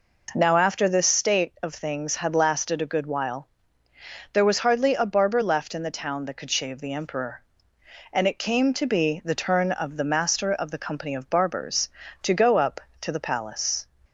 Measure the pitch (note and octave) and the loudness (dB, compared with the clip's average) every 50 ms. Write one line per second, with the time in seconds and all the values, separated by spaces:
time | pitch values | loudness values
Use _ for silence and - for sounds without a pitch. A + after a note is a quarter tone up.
0 | _ _ _ _ _ - - E3 E3+ E3+ E3 E3+ F3+ G3 - - G#3 F#3+ F#3 F#3 | _ _ _ _ _ -8 0 2 4 6 6 6 4 4 2 2 2 2 4 4
1 | F3 - - - - G#3+ G#3 F#3+ F3 E3 _ - - E3 - - - D3+ D3 D3 | 4 4 2 2 2 2 2 2 2 -2 _ -10 -10 -10 -8 -6 -6 -4 -4 -4
2 | D3+ D3+ - - E3+ E3 D#3+ D#3+ D#3 D#3 D#3 D3+ - - E3+ D3+ D#3 D3+ - D#3 | -4 -6 -6 -4 -4 0 2 4 4 4 2 0 -2 -4 -2 -4 -4 -2 -2 -4
3 | C#3+ D3 C#3+ C#3+ C3+ B2+ A#2+ C3+ D3 _ _ _ _ _ _ _ _ _ _ - | -2 -2 -4 -2 -2 -4 -4 -8 -10 _ _ _ _ _ _ _ _ _ _ -20
4 | - - - - - - - G#3 G3+ G#3 G3+ - - A#3+ A#3 A#3+ B3+ C#4 C4+ - | -20 -20 -18 -18 -20 -2 2 4 4 4 4 4 2 2 2 4 4 2 2 2
5 | A#3 G3+ - G3+ G3 G3+ A3+ A#3+ A3+ F#3 D#3 D3+ D3 - - E3 E3 D#3+ - - | 0 2 4 2 2 4 2 0 2 2 2 0 0 -4 -8 -6 -6 -6 -6 -6
6 | - D3 C#3 C#3+ C#3 C#3 C3 - D3+ C3+ - - D3+ C3 C3 C#3 C#3+ C#3 C#3 D3 | -6 -6 -6 -4 -6 -8 -10 -10 -6 -4 -4 -4 -2 -6 -10 -8 -8 -6 -6 -6
7 | D#3 - - C3 B2+ A#2+ B2 - _ _ _ _ _ _ _ _ _ - - - | -8 -6 -6 -6 -6 -6 -8 -14 _ _ _ _ _ _ _ _ _ -20 -20 -20
8 | - - - F3+ F#3 F#3+ - _ - G#3+ A#3 B3 C4 C4+ B3+ - D4 B3 A3+ F3+ | -20 -4 -2 2 2 2 0 _ -4 0 2 2 2 2 2 0 0 0 2 2
9 | D#3 D#3 D3+ F3+ - E3 D#3 - - - F#3 F3+ F3+ F#3 - - D#3+ C#3 D3+ D3+ | 2 2 0 -2 -4 -4 -4 -2 0 2 2 2 2 0 0 -4 -4 -6 -4 -4
10 | C#3+ D3 D3+ D#3 E3+ - - - G3+ G3 G3 - D#3+ D3+ D#3 C#3+ - - D#3 C#3+ | -2 0 0 0 0 0 -2 -2 0 -2 -2 -2 -4 -6 -8 -10 -6 -8 -8 -6
11 | - D3+ C#3 C3 B2+ _ - E3+ F#3 F3+ A#2+ F#2 C2 - - - - - _ - | -4 -6 -6 -6 -4 _ 2 2 2 2 -2 -6 -8 -6 -4 -6 -6 -6 _ -20
12 | - - - _ - - F#3+ F3 A3 A#3+ A3+ F3 C#3+ C3 - - - _ _ _ | -20 -20 -18 _ -2 -2 2 4 4 6 6 4 2 0 -2 -8 -20 _ _ _
13 | - - D3+ D#3 - - C3+ A#2+ A2 G#2+ G#2 - - - - - - _ _ _ | -8 -6 -6 -6 -4 -4 -4 -4 -4 -8 -10 -6 -4 -4 -4 -6 -8 _ _ _
14 | _ _ | _ _